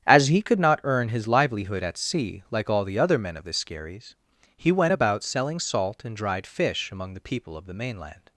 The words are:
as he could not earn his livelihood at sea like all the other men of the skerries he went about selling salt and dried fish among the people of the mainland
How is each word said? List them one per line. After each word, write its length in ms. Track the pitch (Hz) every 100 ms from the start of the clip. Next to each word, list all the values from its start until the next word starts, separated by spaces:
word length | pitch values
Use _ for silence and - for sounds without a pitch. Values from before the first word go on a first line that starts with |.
| -
as 200 | 143 139
he 140 | 180
could 180 | - 214
not 200 | 160 151
earn 260 | 139 131 117
his 180 | 117 110
livelihood 560 | 120 143 107 95 98
at 140 | 90 -
sea 460 | - 175 104 92 _
like 200 | 110 107
all 140 | 104
the 160 | 98 98
other 180 | 175 147
men 200 | 95 80
of 60 |
the 100 | 85
skerries 640 | - - 80 78 95 - _ _ _ _ _
he 140 | 160
went 220 | 185 165
about 340 | 190 113 101
selling 360 | - 135 135 170
salt 440 | - 110 95 -
and 120 | 120 104
dried 300 | 104 95 -
fish 440 | - 156 - -
among 220 | 95 92
the 60 | 95
people 360 | - 127 - 80
of 100 | 92
the 80 |
mainland 460 | 92 127 104 76 - _